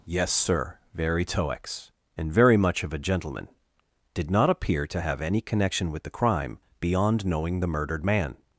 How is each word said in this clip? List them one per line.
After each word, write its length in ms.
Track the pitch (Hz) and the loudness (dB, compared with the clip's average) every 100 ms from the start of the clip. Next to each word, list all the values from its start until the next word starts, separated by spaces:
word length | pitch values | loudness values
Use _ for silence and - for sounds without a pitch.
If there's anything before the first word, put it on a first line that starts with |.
"Yes, 260 | - 87 87 | -4 -2 0
sir, 480 | - - 82 64 - _ | 0 0 0 -2 -10 _
very 280 | - 80 82 | -4 -2 0
toex 680 | 90 - 76 62 - - - _ _ - | 0 -2 -2 -6 -10 -14 -16 _ _ -6
and 160 | 80 | 0
very 240 | 85 123 107 | 6 8 8
much 260 | 95 - | 4 0
of 80 | 82 | -4
a 60 | 76 | -6
gentleman, 520 | 71 92 76 57 50 _ _ _ _ _ _ | -2 -2 -2 -10 -12 _ _ _ _ _ _
did 160 | - 78 | -6 0
not 180 | 101 143 | 2 2
appear 380 | 180 - 78 73 | 0 0 -2 -2
to 120 | 87 | -4
have 220 | 82 69 | -4 -4
any 220 | 78 107 | -2 -2
connection 500 | - 107 95 - 85 | 0 0 0 0 -4
with 120 | 76 | -6
the 60 | - | -10
crime 500 | - 120 87 67 53 _ _ | -2 0 0 -4 -10 _ _
beyond 460 | 87 90 104 113 95 | -2 2 2 0 0
knowing 340 | 80 82 90 | -2 -2 -2
the 80 | 90 | -2
murdered 380 | 76 73 80 90 | -2 -4 -2 0
man." 320 | 104 73 - _ | 0 -2 -8 _